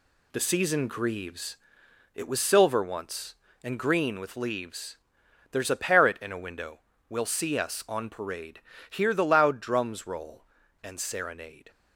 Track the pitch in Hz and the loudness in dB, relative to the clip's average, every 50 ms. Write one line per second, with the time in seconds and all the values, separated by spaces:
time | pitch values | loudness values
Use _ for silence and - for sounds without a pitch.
0 | _ _ _ _ _ _ - 120 - - 180 180 185 156 156 151 135 117 - 104 | _ _ _ _ _ _ -6 -4 0 0 2 2 2 2 2 0 0 -2 -2 -2
1 | 117 117 110 104 95 85 85 90 - - - _ _ _ _ _ - _ _ _ | -2 0 0 -2 -8 -10 -10 -10 -12 -12 -12 _ _ _ _ _ -20 _ _ _
2 | _ _ _ - 135 - 131 127 - - 202 202 196 156 127 113 95 90 92 82 | _ _ _ -10 -6 -4 -2 -2 2 6 8 8 8 8 6 0 0 0 -4 -6
3 | 82 - - - - - - _ _ _ _ _ - 123 127 113 113 139 165 170 | -6 -8 -10 -10 -10 -12 -16 _ _ _ _ _ -8 -8 -6 -4 0 0 2 2
4 | 156 123 104 95 95 95 - 120 123 120 110 95 90 85 - - - - - _ | 0 -2 -4 -6 -10 -10 -8 -6 -6 -4 -4 -6 -10 -12 -12 -14 -14 -14 -16 _
5 | _ _ _ _ _ _ _ _ _ _ - 131 127 - 131 - - - 180 180 | _ _ _ _ _ _ _ _ _ _ -4 -2 0 0 -2 -2 2 4 6 6
6 | 156 113 98 - 104 101 95 90 90 90 87 87 85 78 78 _ _ _ _ _ | 6 6 4 -2 -8 -10 -8 -8 -8 -10 -8 -8 -10 -10 -12 _ _ _ _ _
7 | _ _ 113 117 117 - - - 165 160 147 120 87 - - - - - 110 110 | _ _ -4 -4 -2 -2 -2 -4 -2 -2 -2 -2 -2 -2 -6 -10 -8 -6 -6 -6
8 | 113 107 - - 104 95 92 85 80 80 82 - _ - - - - - - - | -6 -6 -10 -8 -8 -6 -6 -8 -10 -14 -16 -20 _ -20 -20 -20 -20 -12 -2 0
9 | 196 226 220 185 185 151 156 156 151 147 139 120 104 113 120 123 120 117 110 95 | 0 2 2 2 4 6 8 8 8 6 4 -2 -4 0 2 2 2 0 -6 -10
10 | - 92 92 80 78 78 - - _ _ _ _ _ _ _ _ - 98 95 90 | -8 -8 -8 -8 -8 -12 -16 -20 _ _ _ _ _ _ _ _ -16 -14 -10 -8
11 | - - - 95 90 87 85 82 82 80 78 - - - _ _ _ _ _ | -8 -6 -4 -6 -6 -6 -8 -12 -14 -16 -16 -20 -20 -20 _ _ _ _ _